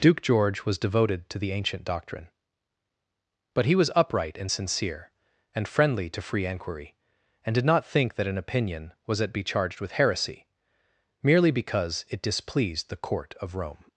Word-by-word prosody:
Duke 165 +1 +7
George 105 -6 +3
was 100 -4 0
devoted 100 -4 +1
to - - -7
the 100 -1 -3
ancient 100 +1 -2
doctrine; 85 - -7 1.2
but 125 -1 +2
he 170 - +6
was 180 -5 +5
upright 80 - +2
and 95 -1 -5
sincere, 95 -2 -2 0.4
and 105 -2 -2
friendly 125 - +3
to 85 - -7
free 105 -6 -2
enquiry, 85 -5 -8 0.5
and 115 +1 -2
did 125 +2 +3
not 165 +1 +5
think 135 -7 +1
that 105 - -2
an 95 0 -2
opinion 90 -7 -3
was 110 -1 0
at 110 -3 -1
be 105 - -2
charged - - -2
with - - -7
heresy, - - +1 0.8
merely 165 +4 +7
because 85 - -2
it - - -7
displeased 80 -1 -1
the - - -7
court - - -5
of 95 -1 -8
Rome. 85 -6 -8
100 Hz, 170 wpm, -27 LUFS, 90-125 Hz, 1.2 s, Duke